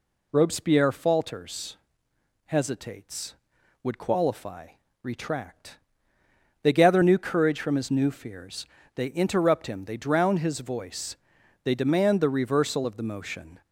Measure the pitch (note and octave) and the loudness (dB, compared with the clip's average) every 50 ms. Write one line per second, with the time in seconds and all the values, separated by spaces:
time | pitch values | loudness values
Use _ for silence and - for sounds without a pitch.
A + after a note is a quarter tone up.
0 | _ _ _ _ _ _ - C#3+ D#3+ E3 - - _ E3+ D3+ D3 C#3+ C#3 B2+ - | _ _ _ _ _ _ 2 2 2 2 0 -6 _ 4 4 4 4 4 0 0
1 | - E3 E3 D#3+ D#3 - - F#2+ F2 - - - - - - _ _ _ _ _ | 0 2 2 2 0 -4 -12 -14 -14 -14 -14 -12 -12 -14 -16 _ _ _ _ _
2 | _ _ _ _ _ _ _ _ _ _ D#3+ D3+ C3 C3 B2+ - - A2+ G2+ G2+ | _ _ _ _ _ _ _ _ _ _ -2 -2 0 -2 -6 -8 -10 -16 -16 -16
3 | _ _ - - - - - _ _ _ _ _ _ _ _ _ - B2+ A#2 _ | _ _ -12 -12 -12 -12 -16 _ _ _ _ _ _ _ _ _ -6 -6 -6 _
4 | - - A2+ F3+ F3 C#3+ - - - G2+ F2+ F2 D#2+ E2 _ _ _ _ _ _ | 0 0 2 2 2 0 0 -4 -12 -14 -14 -14 -18 -20 _ _ _ _ _ _
5 | - B2+ A#2 - - - D#3+ C#3 G#2 E2+ _ _ _ - - _ _ _ _ _ | -10 -10 -10 -10 -6 -6 -6 -6 -6 -12 _ _ _ -20 -20 _ _ _ _ _
6 | _ _ _ _ _ _ _ _ _ _ _ _ - D3 C#3 D#3+ E3 F3+ F3+ F#3 | _ _ _ _ _ _ _ _ _ _ _ _ 0 2 6 6 6 6 6 6
7 | F3+ F3+ F#3 F#3 - - - F3 D#3 D#3 D3+ - - D#3 C#3+ C#3 C3 - C#3 C3+ | 6 6 4 4 2 -4 0 0 2 2 0 -2 -4 -2 -2 -2 0 0 0 0
8 | C3+ C#3+ C#3 - - A#2 G2 F2+ F2 F#2+ - - - _ _ _ _ _ _ - | 0 0 -2 -6 -16 -16 -16 -16 -16 -16 -16 -16 -16 _ _ _ _ _ _ -8
9 | B2+ C3+ D3 E3 F#3 F#3 - F#3 E3 E3 D#3+ - - - A2 F#2+ F#2+ F#2 A2 A#2 | -8 -6 -2 -2 0 2 2 2 4 4 2 2 -2 -10 -10 -10 -10 -10 -12 -8
10 | - C#3 D3+ D#3+ F3+ F#3+ G3+ F3 D3+ E3 C#3+ B2+ B2+ B2+ B2+ A#2 F#2+ F2+ - - | -2 0 2 2 2 2 0 0 -2 -4 -6 -6 -8 -8 -8 -8 -8 -10 -12 -12
11 | - - - _ _ _ _ _ _ _ _ _ _ C3+ B2+ A#2+ C3 C3+ D#3+ F3+ | -12 -12 -14 _ _ _ _ _ _ _ _ _ _ -2 -2 0 2 2 2 4
12 | G3 G#3 G3+ F#3+ D#3+ C#3+ C3+ C3+ B2+ A2+ C#3 C#3+ D3+ - - D3 C3 B2 G#2 A2+ | 4 2 4 2 2 0 0 -2 -2 0 2 0 0 0 -2 -4 -4 -4 -6 -6
13 | A2+ A2 G#2 G2 F2+ - - F#2 E2+ D#2+ E2+ - _ _ | -8 -8 -8 -8 -10 -12 -14 -14 -14 -20 -20 -20 _ _